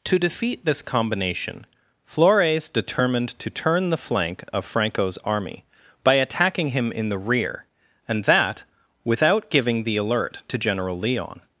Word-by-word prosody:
To 185 - +3
defeat 175 +5 -2
this 145 -2 +1
combination, 110 -7 -2 0.4
Flores 160 -3 +4
determined 120 +2 0
to - - -5
turn 175 +2 0
the 165 - +1
flank 90 - -3
of - - -3
Franco's 110 -4 -1
army 105 -3 -4 0.4
by 130 +1 +7
attacking 170 +4 +2
him 125 -3 -1
in 110 -1 -4
the 100 -2 -3
rear, 120 +5 -1 0.4
and 110 -3 -2
that - - +4 0.4
without 155 - +3
giving 120 -6 +2
the 110 -2 -1
alert 110 +3 -2
to 130 - -3
General 95 -5 -2
Leon. 115 +6 -3
120 Hz, 145 wpm, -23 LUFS, 110-155 Hz, 0.4 s, by